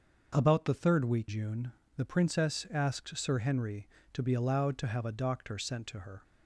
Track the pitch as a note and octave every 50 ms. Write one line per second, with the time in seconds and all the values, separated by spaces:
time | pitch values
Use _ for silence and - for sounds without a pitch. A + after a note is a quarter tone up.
0 | _ _ _ _ _ _ - C#3+ A#2+ D3+ D#3 D#3 - - C3 - - F3 E3+ D#3+
1 | B2+ A#2 A#2+ A#2 A2 - G#2 A2 G#2+ G#2+ A2 A#2 B2 B2 - _ _ _ _ -
2 | B2 - - F3+ F3+ D#3+ - F3 D#3+ D3+ - - - - G3 D3 C#3+ C#3 C3 -
3 | _ - E3 - - - C#3 B2 G#2 C#3 C#3 B2+ A#2 G#2+ G#2 G2+ G2+ _ _ -
4 | _ _ - - B2 B2+ B2+ A#2+ B2 B2+ C3 C#3 C#3 C#3 C3+ - - A2+ G#2 A#2+
5 | A2+ A2+ A2 A2 C3 B2+ B2+ - - - A2 G2 - - C3 A#2 A2 - - G#2
6 | F2+ G2+ F#2+ G2 - _ _ _ _